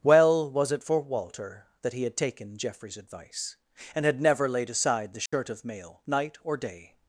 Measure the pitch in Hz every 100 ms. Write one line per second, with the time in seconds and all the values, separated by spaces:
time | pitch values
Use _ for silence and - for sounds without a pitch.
0 | 143 156 160 165 151 135 139 143 - 160
1 | 139 123 87 - 98 98 _ _ 123 123
2 | 120 - 139 - 104 107 120 98 107 104
3 | 98 90 80 - - - _ - - 156
4 | 147 131 156 135 135 123 123 143 147 117
5 | 104 107 - 143 127 107 120 104 85 -
6 | - 143 151 - 165 147 120 87 85 _